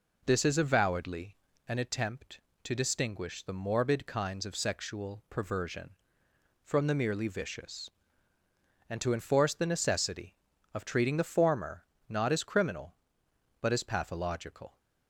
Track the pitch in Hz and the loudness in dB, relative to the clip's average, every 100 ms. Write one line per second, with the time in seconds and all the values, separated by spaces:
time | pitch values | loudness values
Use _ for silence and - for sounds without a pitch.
0 | _ _ - 127 151 143 147 127 101 90 | _ _ 2 4 4 2 4 4 4 2
1 | 92 87 98 _ _ _ - 120 123 - | -4 -8 -10 _ _ _ -4 -4 -2 -2
2 | 110 123 - - _ _ - 120 127 - | -2 -4 -16 -20 _ _ -4 -2 0 0
3 | 123 98 85 - - 95 98 110 127 143 | -2 -4 -8 -8 -8 -4 0 2 2 0
4 | - 123 95 98 98 - 110 95 - 107 | 0 -4 -2 -4 -6 -2 -2 -2 -8 -6
5 | 98 101 _ - 95 98 85 - 87 - | -6 -8 _ -6 -2 -2 -2 -6 -12 -20
6 | _ _ _ _ _ _ - 147 147 147 | _ _ _ _ _ _ 0 0 2 2
7 | 113 101 110 95 - - - - - _ | 0 0 -2 -4 -8 -10 -12 -14 -14 _
8 | _ _ _ _ _ _ _ _ _ 113 | _ _ _ _ _ _ _ _ _ -2
9 | 127 117 - 139 151 - 170 170 - 92 | 0 0 4 4 4 2 -2 0 2 2
10 | - 87 90 _ _ _ _ 107 - 127 | 0 -4 -10 _ _ _ _ -8 -2 2
11 | 120 151 165 - 165 135 76 85 _ _ | 2 2 0 4 4 2 -4 -10 _ _
12 | _ 110 117 156 - 208 175 82 - _ | _ 0 2 0 2 2 2 -2 -10 _
13 | _ _ _ _ _ _ 117 120 - 101 | _ _ _ _ _ _ 0 0 0 -2
14 | 78 85 87 85 - - - _ _ _ | -2 -2 -2 -2 -8 -14 -18 _ _ _